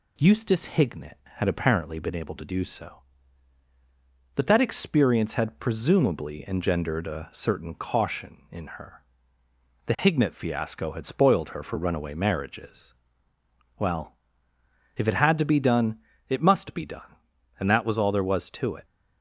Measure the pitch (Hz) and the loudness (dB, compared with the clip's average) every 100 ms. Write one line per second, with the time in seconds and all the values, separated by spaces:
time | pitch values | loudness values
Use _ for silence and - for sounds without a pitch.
0 | _ _ 160 214 - 185 - - 131 - | _ _ 4 4 2 0 0 0 0 0
1 | 65 - - - 98 - 135 101 80 80 | -16 -18 -20 -2 0 2 2 2 0 -6
2 | 80 85 80 80 82 92 90 - 82 - | -4 -6 -8 -10 -4 -4 -4 -8 -16 -18
3 | _ _ _ _ _ _ _ _ _ _ | _ _ _ _ _ _ _ _ _ _
4 | _ _ _ - 135 220 262 - - 151 | _ _ _ -4 2 4 4 -2 0 4
5 | 135 117 107 - 110 - - 113 120 196 | 4 4 2 -2 -4 -2 -2 0 2 4
6 | 117 78 73 76 - 95 - 87 80 80 | 4 0 -6 -8 -4 0 2 2 0 -4
7 | 80 78 78 - - 101 82 80 - 117 | -4 -8 -10 -4 -2 -2 -6 -10 -2 0
8 | 101 - - - _ - - - - - | 0 -4 -12 -20 _ -14 -14 -16 -18 -20
9 | _ _ _ _ _ _ _ _ - 117 | _ _ _ _ _ _ _ _ -4 2
10 | 196 156 98 - 85 73 80 - 80 80 | 2 4 0 0 -6 -4 -6 -6 -6 -6
11 | 78 - 139 98 78 78 73 82 87 82 | -10 2 4 4 0 -10 -8 -4 -2 -4
12 | 73 78 101 80 69 - - - - _ | -6 -2 0 0 -4 -14 -18 -20 -20 _
13 | _ _ _ _ _ _ _ _ 101 85 | _ _ _ _ _ _ _ _ -2 -2
14 | - _ _ _ _ _ _ _ _ - | -8 _ _ _ _ _ _ _ _ -2
15 | 110 101 147 160 151 151 127 120 113 110 | 0 2 2 2 2 2 4 4 2 -4
16 | _ _ _ 131 165 190 - - 156 - | _ _ _ 2 2 2 -2 -12 -10 -14
17 | - _ _ _ _ _ 95 113 113 107 | -16 _ _ _ _ _ 2 2 2 0
18 | 101 101 95 98 - - 120 76 _ _ | 2 2 0 -2 -4 -6 -6 -6 _ _
19 | _ _ | _ _